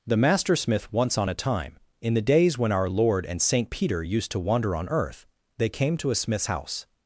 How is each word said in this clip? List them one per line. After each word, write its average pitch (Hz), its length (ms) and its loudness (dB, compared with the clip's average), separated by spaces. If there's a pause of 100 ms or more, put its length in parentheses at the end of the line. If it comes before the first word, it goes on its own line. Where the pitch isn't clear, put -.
THE 113 100 2
MASTER 165 380 4
SMITH - 360 -2
Once 123 240 0
on 101 140 0
a 90 60 -4
time, 87 440 -4 (220)
in 117 140 -2
the 113 80 2
days 147 360 4
when 113 140 2
our 95 160 2
Lord 95 380 2
and 85 160 -4
Saint 123 280 0
Peter 92 320 -2
used 95 300 -4
to 101 80 -2
wander 104 340 0
on 85 140 -4
earth, 120 380 -4 (320)
they 113 100 2
came 143 300 -2
to 143 120 -2
a 117 60 0
smith's - 300 -2
house. - 420 -6 (200)